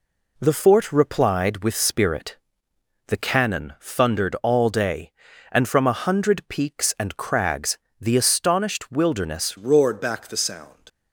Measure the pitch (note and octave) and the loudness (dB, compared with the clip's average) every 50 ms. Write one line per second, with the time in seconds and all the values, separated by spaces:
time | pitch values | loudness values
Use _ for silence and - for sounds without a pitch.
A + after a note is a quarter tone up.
0 | _ _ _ _ _ _ _ _ B2+ D3+ D3+ - - F#3+ G3 A3 - - D3 D3 | _ _ _ _ _ _ _ _ 0 0 0 4 6 6 6 6 2 2 2 2
1 | C#3+ _ - - C3+ G#2 F#2+ F2+ F#2 G2+ G#2 F#2+ F#2+ A2 - - - - - - | 2 _ 2 2 2 2 2 2 0 -2 -2 -2 -4 -2 -2 0 -2 -2 2 2
2 | G#2 F2 D#2 C2+ - - - _ _ _ _ _ _ _ _ _ _ _ _ _ | 0 0 0 -4 -8 -12 -18 _ _ _ _ _ _ _ _ _ _ _ _ _
3 | _ - G#2 - - - - C3 B2+ A2+ F#2+ D#2 D2 D2 - _ - - - - | _ -8 -6 -6 -4 0 0 0 2 0 -2 -4 -6 -10 -16 _ -18 -8 0 2
4 | B2+ A#2+ A2 G2+ G2 F2+ - - - A#2 A#2+ B2 A#2 A2+ G2+ A2 G#2 F#2 D#2+ D#2+ | 2 2 2 0 -2 -2 -4 -2 -2 0 2 2 2 2 2 0 0 0 -2 -6
5 | D#2+ _ _ _ _ - - - - - - A#2 C3 - - C#3+ C3 C3 A2+ - | -8 _ _ _ _ -20 -20 -20 -20 -2 0 0 0 2 2 2 2 2 0 0
6 | - F#3 F#3 G3+ G3 G#3 G3+ E3 _ _ - - C#3+ D3 _ - - - - - | -2 -2 -2 0 2 0 0 0 _ _ -6 -6 -6 -6 _ -4 -4 -4 -2 -4
7 | G#2+ F#2+ - - - - - A#2+ F#2+ E2+ D2 C#2 D2+ - - _ _ _ _ _ | -6 -8 -6 -10 -6 -2 -2 0 0 -2 -2 -2 -4 -6 -6 _ _ _ _ _
8 | G2+ A2+ A#2+ B2+ A#2+ - - - - F3 E3+ F#3+ G#3 G#3 - - - _ A#2 C3+ | -2 0 2 2 2 2 0 0 0 0 0 0 -2 -4 -6 -8 -10 _ -2 0
9 | E3+ E3+ C#3 G2+ F2 D#2 D#2 D#2+ - - - F#2+ G2 B2 D3 D3+ C#3 B2 A2 G2 | 0 0 0 -2 -4 -4 -4 -6 -6 -6 -6 -8 0 4 4 4 4 4 0 -2
10 | B2+ A#2+ A2+ - - - A#2+ - - - F#2+ E2 D2+ C#2 - _ _ - _ _ | -4 -6 -6 -6 -10 -10 -6 -6 -4 -6 -6 -10 -20 -20 -20 _ _ -20 _ _
11 | _ _ | _ _